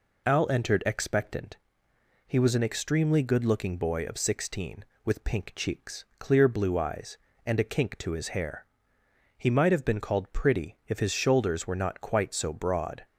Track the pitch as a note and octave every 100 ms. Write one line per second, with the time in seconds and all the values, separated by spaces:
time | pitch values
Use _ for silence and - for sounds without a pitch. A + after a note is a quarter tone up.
0 | _ _ B2+ C#3+ D#3 B2+ A2+ G2+ G#2+ -
1 | - G#2 - - - - _ _ _ _
2 | _ _ _ B2+ B2 A#2+ A2+ - - D#3
3 | D#3 D#3 B2+ B2 A#2 G#2+ G2 F2+ E2 E2
4 | - - - - - - E2+ G#1 - _
5 | - - - A2 - - - - - -
6 | - _ - C3+ C3+ A2 F#2+ F2 D#2 -
7 | - - _ _ - A2+ A2 - A#2 -
8 | - E2 - G2 D#2 - _ _ _ _
9 | _ _ _ _ B2+ B2 F3 F3 B2+ G#2+
10 | - G2+ F#2+ - C#3+ G#2+ D#2 _ _ G#2+
11 | G#2 - C3+ C3 G#2 E2 - F#2 F#2+ -
12 | - A2 F#2 - E2 D#2 F2+ F2 D#2+ -
13 | -